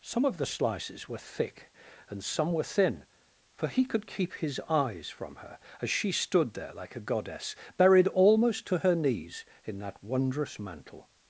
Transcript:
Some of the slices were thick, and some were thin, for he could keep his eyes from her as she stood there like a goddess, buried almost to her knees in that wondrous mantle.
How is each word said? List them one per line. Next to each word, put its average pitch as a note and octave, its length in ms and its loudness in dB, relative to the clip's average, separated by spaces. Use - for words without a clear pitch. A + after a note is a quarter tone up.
Some - 240 -2
of A#3 140 0
the C#3+ 100 0
slices - 600 -4
were - 100 -6
thick, - 540 -6
and G2+ 160 -8
some E3+ 300 0
were D#3+ 120 0
thin, C#3+ 420 2
for - 140 -2
he B3+ 180 2
could - 200 -2
keep - 280 -2
his D3 340 -4
eyes B2 400 0
from C#2+ 280 -10
her - 220 -16
as A#2 100 -4
she - 220 0
stood D3 400 2
there D#2 220 -10
like F2+ 220 -12
a A#2+ 40 -8
goddess, - 560 -4
buried F#3 300 8
almost A3 580 4
to F3 140 0
her F3+ 140 2
knees A#2+ 520 -2
in G2 140 -8
that G2+ 260 -10
wondrous C3 560 -2
mantle. E2+ 480 -12